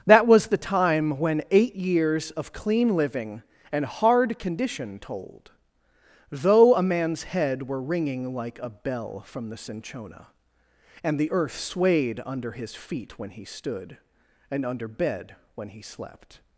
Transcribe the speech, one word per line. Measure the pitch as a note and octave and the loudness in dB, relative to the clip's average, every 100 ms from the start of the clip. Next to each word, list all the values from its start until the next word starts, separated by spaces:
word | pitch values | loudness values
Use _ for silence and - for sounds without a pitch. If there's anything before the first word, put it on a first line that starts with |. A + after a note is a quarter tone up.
That | - A3 | 10 8
was | A#3 A3+ - | 10 6 6
the | G#3 | -2
time | - G3 F3+ D#3 D#3 C#3 | 0 2 2 2 0 0
when | D#3+ D#3 - | 0 -2 4
eight | G3 A#3+ | 4 4
years | F#3+ F#3 E3+ D#3 D#3 - | -2 0 2 2 0 -4
of | - - | -10 -10
clean | - G#3+ A3 A#3+ | -8 -2 2 2
living | F3+ D3 B2+ A2 G#2+ _ _ - | 2 0 -4 -8 -12 _ _ -8
and | D3 | -6
hard | C3+ - A3 B3 B3 A3+ | -6 0 4 4 2 -4
condition | F#3 E3+ B3+ - A2+ G2+ | -6 -4 -6 -6 -10 -10
told, | - G#2 F#2 - - _ _ _ _ _ _ _ _ | -10 -10 -10 -18 -20 _ _ _ _ _ _ _ _
though | C#3+ E3+ A3 A#3+ | -2 4 8 8
a | A#3+ | 8
man's | F#3 F3 E3 D#3+ | 2 0 -2 -4
head | - F#3 D3 C3 C3 | -4 -2 0 -2 -4
were | C3+ | -6
ringing | C3 F3 D3+ B2+ B2+ | -4 -2 -2 -4 -6
like | B2 A#2 A#2 | -6 -8 -10
a | A#2+ | -12
bell | G2+ C#3 B2+ G#2 G2+ | -8 -6 -6 -8 -12
from | - C#3 A2+ | -12 -12 -10
the | A2+ | -12
cinchona, | - A2 - C3+ G2+ - - _ _ _ _ _ _ - | -12 -12 -12 -14 -14 -18 -20 _ _ _ _ _ _ -8
and | E3 D3 | -4 -2
the | D#3 | 0
earth | F#3+ D3+ - | -2 -2 -6
swayed | - F3+ F#3 E3+ B2 A2 A#2+ | -10 0 2 2 0 -4 -8
under | C3+ A#2 | -8 -8
his | A2 A2+ | -8 -12
feet | - - C#3 G2+ - | -12 -8 -8 -8 -12
when | G2+ | -12
he | G#2+ | -12
stood | G2 - - G2+ F#2 C#3+ _ _ _ _ _ | -16 -10 -8 -8 -10 -20 _ _ _ _ _
and | C#3 B2+ | -6 -4
under | B2+ A2+ | -6 -10
bed | A2 E3 G2 F#2+ - _ | -4 -4 -4 -10 -20 _
when | - G2+ | -14 -14
he | G#2+ | -14
slept. | - - F#2+ - - - _ | -18 -14 -14 -16 -20 -20 _